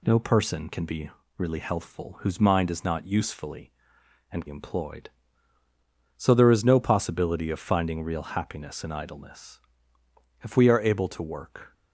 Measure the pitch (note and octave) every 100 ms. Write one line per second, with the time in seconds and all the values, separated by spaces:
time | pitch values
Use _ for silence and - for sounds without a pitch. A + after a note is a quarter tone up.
0 | - A2+ - A2 - E2 - - E2 D#2+
1 | D2+ _ _ - E2+ D#2+ - E2+ - -
2 | - - G2+ F2+ G2+ F#2+ F2+ E2+ F#2 E2
3 | E2+ G#2 G#2 - D2+ C#2 - _ _ _
4 | _ _ _ F#2 D#2+ C#2+ - F#2 D2 D2
5 | - _ _ _ _ _ _ _ _ _
6 | _ _ - A#2+ A#2+ A2+ A#2+ C3 - G#2
7 | - E2+ F2 E2 D#2+ D#2 - F2 E2 D#2+
8 | D#2+ D#2+ D#2 - D#2+ D2+ D2 - E2 D2+
9 | D2+ C#2+ - - - - _ _ _ _
10 | _ _ _ _ G#2 - B2 A#2 A2 G2+
11 | F#2 - D#2+ D2+ E2+ - - _ _